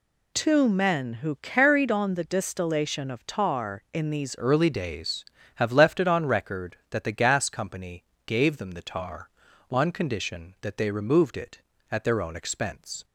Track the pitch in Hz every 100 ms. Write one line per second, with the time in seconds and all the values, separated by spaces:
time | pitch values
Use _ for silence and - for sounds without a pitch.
0 | _ _ _ - 311 302 254 190 196 156
1 | 127 113 156 143 - - 285 285 277 208
2 | 202 175 165 185 - - 170 151 151 -
3 | 135 123 - - 196 135 107 98 _ 170
4 | 156 151 135 - 120 151 165 117 87 78
5 | 80 - - _ - - 117 127 156 -
6 | 180 170 151 107 - 95 87 - _ 113
7 | 117 107 120 139 - - 101 92 90 87
8 | _ _ - 110 151 147 98 85 - 92
9 | 90 80 - _ _ _ _ 127 160 -
10 | 160 104 - 87 85 - 104 - 107 104
11 | 104 160 151 92 - - _ _ _ 110
12 | - 113 85 82 - - 104 - - -
13 | -